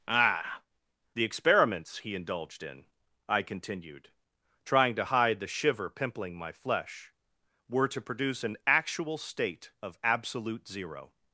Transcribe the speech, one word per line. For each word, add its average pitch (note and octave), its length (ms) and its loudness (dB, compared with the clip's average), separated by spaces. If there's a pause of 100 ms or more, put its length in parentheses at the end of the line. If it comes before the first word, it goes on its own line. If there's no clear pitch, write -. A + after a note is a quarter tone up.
"Ah!" A2+ 560 2 (500)
"The A#2 100 0
experiments A2+ 760 2
he G#2 160 -6
indulged F2 480 -6
in," C#2 240 -12 (420)
I G#2 140 2
continued, F2+ 640 -8 (560)
trying B2+ 300 4
to G#2+ 100 0
hide A2+ 380 2
the F#2+ 60 -6
shiver G#2+ 420 0
pimpling G2+ 480 -6
my E2 160 -8
flesh, - 600 -4 (540)
"were C3 220 2
to C3 100 -6
produce B2+ 420 -4
an A2 140 -4 (100)
actual D#3 520 2
state - 540 -6 (100)
of F#2 200 -10
absolute A2+ 680 -2
zero. D#2 420 -10 (220)